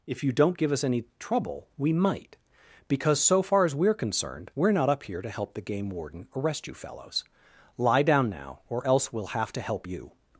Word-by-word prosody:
"If 130 -1 -7
you 135 - +2
don't 150 +7 +4
give 155 -2 +1
us 140 0 +1
any 120 -4 0
trouble, 240 +1 -3
we 145 +2 +1
might; 185 +4 0 0.5
because 140 +1 +2
so 185 +6 +7
far 195 0 +4
as 160 -5 -1
we're 190 +9 +4
concerned 90 - -3
we're 185 +10 +3
not 190 -8 +3
up 145 0 +1
here 90 - -8
to - - -8
help - - -7
the - - -10
game 100 -1 -5
warden 85 -1 -10
arrest 150 +2 -2
you - - -11
fellows. - - -6 0.5
Lie 125 +3 +4
down 140 -6 +4
now, 70 -7 -11
or 125 +3 -4
else 130 +1 +3
we'll 110 -5 -6
have 110 -4 -2
to - - -5
help 90 - -5
you!" 90 -1 -10
135 Hz, 215 wpm, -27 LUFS, 105-160 Hz, 0.5 s, so